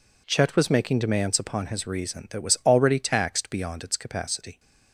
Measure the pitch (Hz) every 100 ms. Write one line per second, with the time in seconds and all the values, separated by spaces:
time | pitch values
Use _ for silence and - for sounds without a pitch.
0 | _ _ - - 175 - 151 127 - 127
1 | 113 104 98 - 92 107 95 107 - 92
2 | 90 - 92 101 - - - 123 135 135
3 | - 117 87 - - 101 90 82 85 -
4 | - 95 82 - - - _ _ _